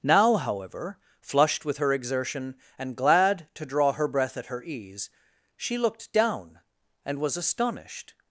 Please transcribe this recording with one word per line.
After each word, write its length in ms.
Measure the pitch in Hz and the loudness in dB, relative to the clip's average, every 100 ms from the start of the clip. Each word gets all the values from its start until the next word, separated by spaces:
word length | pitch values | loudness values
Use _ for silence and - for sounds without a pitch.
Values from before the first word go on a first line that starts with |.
Now, 340 | 135 175 226 214 | 4 6 6 4
however, 600 | 123 101 95 87 165 196 _ _ | 0 -4 -6 -8 -10 -10 _ _
flushed 440 | - 139 151 - | -2 4 4 2
with 120 | 151 139 | -4 -2
her 160 | 143 | 0
exertion 600 | 139 123 131 127 139 131 127 _ - | 0 -2 -4 -4 -6 -8 -12 _ -10
and 200 | 131 117 | -10 0
glad 500 | 135 175 190 196 156 | 4 6 4 0 -8
to 120 | - | -14
draw 260 | 147 143 143 | -4 2 2
her 140 | 135 151 | 2 0
breath 300 | 135 131 135 | 0 0 -4
at 100 | - | -8
her 160 | 127 | -8
ease, 460 | 170 135 98 98 - _ _ _ _ | -6 -10 -10 -12 -12 _ _ _ _
she 220 | _ - 240 | _ -6 0
looked 340 | 233 226 - | 0 -2 0
down 480 | 214 226 139 85 80 _ _ _ _ | 2 2 0 -10 -20 _ _ _ _
and 140 | 143 143 | -8 -2
was 180 | 147 175 | -2 -2
astonished. 800 | 165 - 240 143 78 - - _ _ | -4 -2 -2 -4 -12 -16 -16 _ _